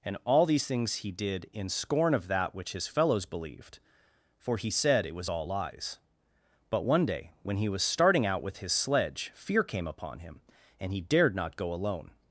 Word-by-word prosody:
And 100 0 -5
all 165 - +7
these 150 -4 +2
things 120 -3 -1
he 105 - -7
did 95 -1 -5
in 100 -3 -7
scorn 155 - +2
of 95 -10 0
that 95 -2 -1
which 95 -1 -7
his 95 -2 -3
fellows 150 - +2
believed. 80 -5 -11 0.6
For 120 -2 -2
he 110 +2 -4
said - - +4
it 80 +1 -9
was 90 0 -6
all 85 0 -4
lies. 95 +2 -5 0.7
But - - -1
one - - +4
day 85 - -5
when 100 +1 -3
he 105 +1 0
was 95 -2 0
starting 170 - +5
out 95 -1 -1
with 95 -1 -7
his - - -1
sledge, - - +1
fear - - +1
came - - -5
upon - - -10
him, 85 -2 -16 0.4
and 95 0 -6
he 100 - -3
dared 85 - +4
not - - -5
go 85 - -4
alone. 95 -1 -5
100 Hz, 205 wpm, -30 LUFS, 90-115 Hz, 0.7 s, all